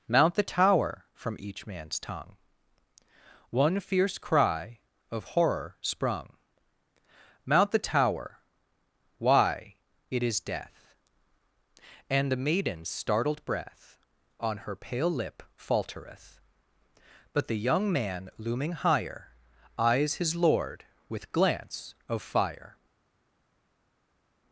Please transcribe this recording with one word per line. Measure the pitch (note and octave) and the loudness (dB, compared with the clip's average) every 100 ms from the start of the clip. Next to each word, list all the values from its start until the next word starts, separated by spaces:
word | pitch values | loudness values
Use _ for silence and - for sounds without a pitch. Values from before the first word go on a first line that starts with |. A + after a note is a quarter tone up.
| - | 2
Mount | B2 E3 | 4 4
the | - | 4
tower! | G3 - F#3+ F3 F2 - _ | -2 4 6 6 2 -4 _
from | _ A#2 A2 | _ -6 -6
each | G2+ - - | -8 -10 -10
man's | F2+ E2 - | -10 -8 -8
tongue | - F2 - - _ _ _ _ _ _ _ _ - - _ | -6 -8 -10 -18 _ _ _ _ _ _ _ _ -20 -20 _
One | A#2+ D3+ F#3+ | 2 2 0
fierce | - F#3 F#3+ - | -2 0 0 -2
cry | - D#3 A2 D#2+ F#2 A#2+ _ _ _ | 0 4 4 0 -8 -16 _ _ _
of | A2+ - | -8 -2
horror | - D#3+ F2 D2 _ | 0 2 0 -6 _
sprung. | - - B2+ F#2+ C#2 - _ _ _ _ _ _ _ - - _ | -8 -2 -2 -2 -8 -20 _ _ _ _ _ _ _ -20 -20 _
Mount | - D#3 G3+ | 2 4 4
the | F3+ | 0
tower, | - D3 B2 E2 A#1+ - _ _ _ _ _ _ _ _ | 0 2 2 0 -8 -16 _ _ _ _ _ _ _ _
why | A#2 C3+ G2 D2+ A2 _ _ _ _ | 4 6 4 0 -10 _ _ _ _
it | B2+ | -2
is | A#2+ G#2+ | 0 -2
death | - F2 - _ _ _ _ _ _ _ _ _ _ _ - - _ | -4 -6 -8 _ _ _ _ _ _ _ _ _ _ _ -20 -20 _
And | C#3 C#3 | 0 2
the | B2+ | 0
maiden's | C#3 F3+ C#3 E2 E2 | 0 0 -2 -6 -8
startled | - - A2 C3 D3+ | -6 0 0 0 -2
breath | - G2 - - - - _ _ _ _ | -4 -4 -6 -18 -20 -20 _ _ _ _
On | A2+ G#2 | -4 -4
her | - | -8
pale | G2 - B2 E3+ | -10 -6 -2 -2
lip | D3+ F2+ - - | -2 -6 -10 -20
faltereth. | _ - A2+ F#2+ - - - - - _ _ _ _ _ _ - - _ | _ 0 0 0 -10 -14 -18 -20 -20 _ _ _ _ _ _ -20 -20 _
But | D3 - | -6 -2
the | A2 | -2
young | A2+ E3+ G#3 | 0 2 2
man | D#3+ G#2 F2+ F#2 - | 0 -2 -6 -10 -8
looming | A2 A#2+ D3+ | -4 -2 -4
higher | F3 F3+ C3+ E2+ - - _ _ _ - - | 0 2 2 0 -10 -16 _ _ _ -14 0
Eyes | A#2 B2+ D3+ | 2 4 0
his | - E3 | 0 -2
lord | E3+ E3+ A2 C2+ D2+ - _ _ | 2 4 4 0 -8 -18 _ _
with | A2 - | -8 -4
glance | D#3+ F#3 G2 - - - - - | 2 2 0 -8 -14 -14 -20 -6
of | A2+ | -6
fire. | - A#2 F#2 D2+ - - _ _ _ _ _ _ _ _ _ _ _ _ _ _ _ _ _ | 0 0 0 -4 -18 -20 _ _ _ _ _ _ _ _ _ _ _ _ _ _ _ _ _